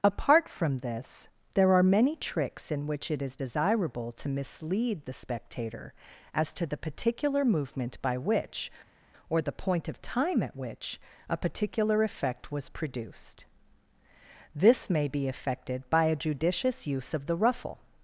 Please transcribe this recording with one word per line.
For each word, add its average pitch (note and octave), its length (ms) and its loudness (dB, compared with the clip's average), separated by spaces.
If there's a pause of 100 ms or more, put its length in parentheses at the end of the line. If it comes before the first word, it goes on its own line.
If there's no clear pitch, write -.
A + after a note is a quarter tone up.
Apart C#4+ 460 6
from C#3 300 0
this, A#2+ 480 -6 (260)
there F#3+ 200 6
are F#3 100 8
many A3 320 6
tricks - 560 -4
in D3 160 -2
which D3+ 240 -4
it C#3 100 -2
is C3+ 160 -6
desirable D3 800 -2
to - 160 -8
mislead D#3+ 760 -4
the C3+ 80 -8
spectator - 800 -8 (400)
as D3+ 200 0
to F3 140 -4
the D3 100 -4
particular C4+ 680 0
movement D3 560 0
by B2+ 160 0
which, E3 540 -2 (580)
or D#3+ 140 2
the D3 100 -4
point F3 360 -2
of D3 140 -8
time C#4+ 420 0
at - 120 -6
which, B2+ 440 -8 (300)
a E3 80 0
particular G#3+ 680 2
effect - 480 -4
was C#3+ 180 -4
produced. - 760 -8 (1080)
This G3 360 6
may D3+ 180 2
be C#3 200 -2
effected B2+ 640 -4
by D#3+ 160 4
a D#3+ 100 4
judicious D#3+ 720 -2
use C3+ 300 -4
of C#3 100 -6
the E3+ 100 0
ruffle. A3 440 -2 (240)